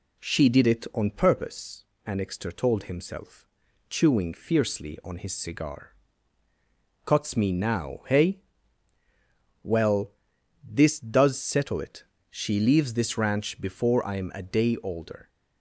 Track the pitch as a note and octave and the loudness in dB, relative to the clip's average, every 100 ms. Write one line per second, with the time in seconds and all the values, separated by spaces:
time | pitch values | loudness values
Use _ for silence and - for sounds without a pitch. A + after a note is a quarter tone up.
0 | _ _ - - C3+ C3 A#2+ A2+ - - | _ _ -6 2 4 6 4 2 -2 -4
1 | G#2 - F#3 - - - - - _ _ | -4 2 2 2 -4 -10 -16 -18 _ _
2 | - G2 F#2+ - F2+ - B2+ G#2+ - F2+ | -8 -6 -6 -8 -10 -2 0 0 -4 -10
3 | - E2 - - _ _ _ _ _ - | -8 -12 -12 -20 _ _ _ _ _ 2
4 | D#3+ A#2 E2+ E2+ - D#3+ A#2+ - D2+ D2+ | 4 4 0 -8 -2 0 0 -6 -10 -12
5 | F#2+ F2+ F#2+ - - E2 D2+ C#2+ - _ | -12 -10 -8 -8 -10 -8 -8 -10 -16 _
6 | _ _ _ _ _ _ _ _ _ _ | _ _ _ _ _ _ _ _ _ _
7 | - D3+ - - G2+ F2+ A2 G#2+ C#2+ B1+ | 0 0 2 0 0 0 -2 -2 -4 -12
8 | - C3+ E3+ F#3+ _ _ _ _ _ _ | 2 4 4 0 _ _ _ _ _ _
9 | _ _ _ _ _ _ - A2+ G#2+ G#2 | _ _ _ _ _ _ -2 2 4 2
10 | G2 _ _ _ _ _ A#2 G#2+ D3 - | -2 _ _ _ _ _ -6 4 4 4
11 | A2+ B2 C#3 B2+ - C#3+ - F2 - - | 0 4 4 2 -2 -2 -2 -6 -6 -14
12 | _ _ _ - - G#2 A2 D#3 C#3 A2+ | _ _ _ -10 -2 2 4 4 2 -2
13 | A#2 - G#2+ G#2 - - F#2+ - A#2+ B2 | -2 0 0 0 -4 -8 -8 -2 0 0
14 | - G2 F#2 G2+ F#2 A2 A#2 A#2 G2 E2+ | 0 -4 -6 -8 -2 0 2 0 -4 -8
15 | D#2+ - - _ _ _ | -10 -16 -18 _ _ _